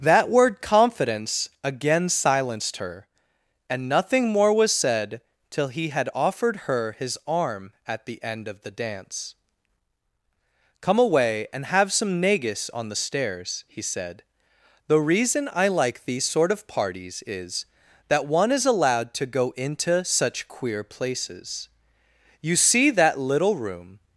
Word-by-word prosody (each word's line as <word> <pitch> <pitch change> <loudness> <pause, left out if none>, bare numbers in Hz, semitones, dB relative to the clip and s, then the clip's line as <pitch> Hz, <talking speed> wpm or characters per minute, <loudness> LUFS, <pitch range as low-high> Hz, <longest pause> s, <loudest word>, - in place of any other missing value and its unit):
That 155 +3 +6
word 250 -4 +4
confidence 210 - +2 0.2
again 150 +6 0
silenced 130 -9 +1
her, - - -10 0.6
and 130 +1 -4
nothing 225 - +2
more 210 0 +5
was 220 -1 +4
said 115 - 0 0.3
till 145 -3 -2
he 160 +4 -5
had 145 - -2
offered 205 +1 -1
her 115 -5 -2
his 125 -1 -5
arm 145 - -3 0.2
at 110 +2 -7
the 120 -3 -12
end 110 -1 -8
of 105 -1 -12
the - - -12
dance. 105 -2 -8 1.5
"Come 190 +6 +3
away 115 - +3
and 135 +2 -8
have 195 +2 +3
some 200 -4 +1
negus 185 - 0
on 115 -2 -8
the 105 - -2
stairs," 95 -11 -4
he - - -13
said. 90 -2 -6 0.6
"The 155 0 +4
reason 240 - +2
I 185 +2 +2
like 165 -11 0
these 130 +1 -1
sort 165 +5 +2
of 210 0 -6
parties 90 0 -5
is, 90 -1 -7 0.4
that 145 -1 +1
one 170 - +2
is 275 -1 +2
allowed 120 - +2
to 140 +3 -3
go 125 0 -1
into 150 +7 -1
such 175 - 0
queer 105 -5 -6
places. 90 - -7 0.7
You 170 +3 -1
see 255 - +7
that 160 - +4
little 145 +10 +1
room 95 - -10
140 Hz, 145 wpm, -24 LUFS, -, 1.5 s, see